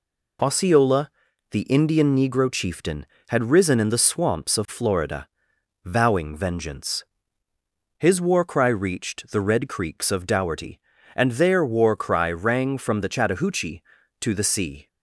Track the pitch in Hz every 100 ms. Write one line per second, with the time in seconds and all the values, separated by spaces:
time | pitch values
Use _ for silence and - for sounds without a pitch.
0 | _ _ _ _ 139 - 190 151 135 135
1 | 147 _ _ _ _ 107 - 135 156 156
2 | 147 135 135 127 131 - 92 85 87 76
3 | - _ _ 117 113 170 175 120 107 117
4 | - - 165 82 - - 101 - 113 92
5 | 73 73 - _ _ _ _ _ 87 113
6 | 117 95 76 76 92 87 80 69 - -
7 | - _ _ _ _ _ _ _ _ _
8 | 156 185 175 180 175 151 123 107 95 90
9 | - - - 107 98 113 139 - 82 -
10 | - 98 90 101 90 76 55 - _ _
11 | _ - 127 117 180 185 143 113 113 104
12 | - 90 85 85 107 123 135 135 - 107
13 | 95 - 107 90 101 - 85 - _ _
14 | _ _ - 98 101 - 82 69 _ _